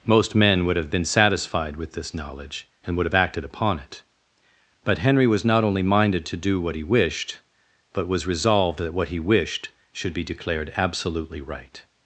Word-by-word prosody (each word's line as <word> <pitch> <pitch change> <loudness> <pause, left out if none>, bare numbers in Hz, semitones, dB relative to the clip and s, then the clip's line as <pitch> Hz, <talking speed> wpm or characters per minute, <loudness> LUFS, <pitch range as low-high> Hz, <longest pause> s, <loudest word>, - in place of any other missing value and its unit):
Most 110 -2 +4
men 100 -4 +5
would 90 0 +1
have 80 -4 -2
been 85 +2 -1
satisfied 90 -5 +2
with 80 -1 -9
this - - -8
knowledge, 70 0 -10 0.2
and 90 -1 -3
would 90 - +1
have 85 - -4
acted 95 -1 +2
upon - - -2
it. - - -16 0.8
But - - +1
Henry 135 -1 +4
was 110 -1 +2
not 115 0 +4
only 95 -3 +1
minded 100 -3 +3
to 95 - -6
do 95 +2 -1
what 85 -2 -4
he 80 - -6
wished, 75 - 0 0.5
but - - -3
was 90 -3 -2
resolved 90 -1 +2
that 85 -1 -5
what 95 - -1
he 85 -1 -5
wished 110 +7 0 0.2
should - - -5
be - - -4
declared 80 -3 -5
absolutely 85 -4 -3
right. 65 -3 -13
90 Hz, 190 wpm, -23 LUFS, 80-100 Hz, 0.8 s, men